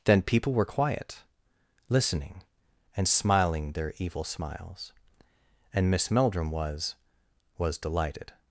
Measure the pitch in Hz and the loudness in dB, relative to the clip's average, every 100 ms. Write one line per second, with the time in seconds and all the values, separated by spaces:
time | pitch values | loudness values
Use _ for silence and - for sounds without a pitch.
0 | - 101 - 113 139 123 101 - 147 - | 8 6 6 2 2 0 0 0 -2 -2
1 | - - _ _ _ _ _ _ _ 127 | -8 -16 _ _ _ _ _ _ _ 0
2 | - 82 69 - - _ _ _ _ - | 2 -2 -6 -16 -20 _ _ _ _ -2
3 | 92 - 104 98 87 80 76 76 78 - | 0 2 4 4 4 0 -4 -4 -6 -4
4 | 90 80 80 - 78 - 85 95 - - | -6 -4 -8 -8 -8 -8 -12 -14 -18 -18
5 | _ _ _ _ _ _ _ 101 92 92 | _ _ _ _ _ _ _ 0 2 2
6 | - 117 131 92 80 80 76 76 - - | 2 2 2 0 -4 -2 -4 -4 -8 -10
7 | _ _ _ _ _ - 82 - 80 82 | _ _ _ _ _ -4 -4 -2 -4 -2
8 | 78 - - - _ | -4 -6 -16 -20 _